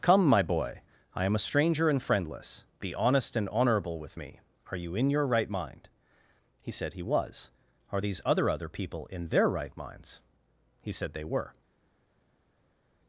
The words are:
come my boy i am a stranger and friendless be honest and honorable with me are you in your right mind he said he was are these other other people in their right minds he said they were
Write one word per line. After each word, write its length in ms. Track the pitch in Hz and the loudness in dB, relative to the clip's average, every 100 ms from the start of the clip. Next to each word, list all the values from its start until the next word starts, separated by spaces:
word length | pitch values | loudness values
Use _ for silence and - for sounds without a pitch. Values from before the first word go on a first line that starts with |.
come 240 | - 196 | 8 6
my 160 | 170 107 | 8 6
boy 400 | 87 82 62 - _ _ _ | 4 0 -2 -8 _ _ _
i 120 | - | -2
am 100 | 95 | 0
a 100 | 107 | 2
stranger 420 | - 143 160 151 160 | 2 2 2 2 2
and 140 | 135 | 2
friendless 640 | - 104 80 65 - - - _ | 2 0 0 -8 -10 -12 -14 _
be 160 | 95 | -8
honest 400 | 80 113 135 - | 0 2 2 0
and 120 | 117 101 | -2 0
honorable 500 | 110 127 107 85 82 | 2 2 2 0 -6
with 180 | 76 | -8
me 240 | - 71 - _ _ - | -10 -12 -14 _ _ -10
are 60 | 92 | -8
you 180 | 85 | -4
in 140 | 92 139 | 0 2
your 180 | 143 143 | 2 2
right 220 | 117 101 | 0 0
mind 400 | 98 76 - - _ _ _ _ _ _ _ | -4 -6 -10 -20 _ _ _ _ _ _ _
he 100 | - | -8
said 220 | - 82 | -4 -6
he 100 | 92 | -6
was 480 | 90 131 69 - - _ _ _ _ | -2 -2 -2 -10 -16 _ _ _ _
are 80 | 98 | -2
these 240 | 101 95 | -2 -2
other 240 | 123 170 120 | 0 2 2
other 200 | 76 80 | 0 -4
people 400 | - 90 85 69 | -6 -6 -6 -8
in 220 | 90 82 | -8 0
their 200 | 135 214 | 2 2
right 260 | 87 71 78 | 0 -6 -10
minds 460 | 73 - - - _ _ _ _ _ _ | -14 -12 -14 -16 _ _ _ _ _ _
he 100 | 107 | -8
said 220 | 98 85 | -4 -4
they 100 | 76 | -6
were 320 | 78 127 - _ _ _ _ _ _ _ _ _ _ _ _ _ _ _ | -4 -4 -6 _ _ _ _ _ _ _ _ _ _ _ _ _ _ _